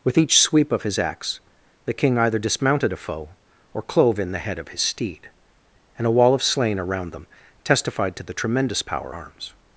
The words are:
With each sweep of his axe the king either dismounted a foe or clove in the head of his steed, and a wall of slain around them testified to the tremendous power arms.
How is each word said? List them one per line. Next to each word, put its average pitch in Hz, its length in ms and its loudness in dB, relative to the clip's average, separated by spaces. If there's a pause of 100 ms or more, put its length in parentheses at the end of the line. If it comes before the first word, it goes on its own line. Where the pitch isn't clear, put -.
With 127 140 2
each 160 220 4
sweep 151 320 4
of 110 100 0
his 101 160 -2
axe - 440 -4 (440)
the 120 80 -2
king 131 240 2
either 117 220 2
dismounted 131 520 0
a 90 60 -6
foe 78 380 -10 (360)
or 113 100 -6
clove 117 380 2
in 90 120 -4
the 90 120 -6
head 92 140 -4
of 82 120 -12
his - 120 -8
steed, - 480 -6 (680)
and 117 100 -2
a 117 80 2
wall 123 180 6
of 135 100 0
slain 110 360 0
around 92 320 -4
them 78 160 -14 (360)
testified 107 520 0
to - 80 -12
the 98 100 -12
tremendous 117 480 -2
power 67 360 -6
arms. - 420 -16 (220)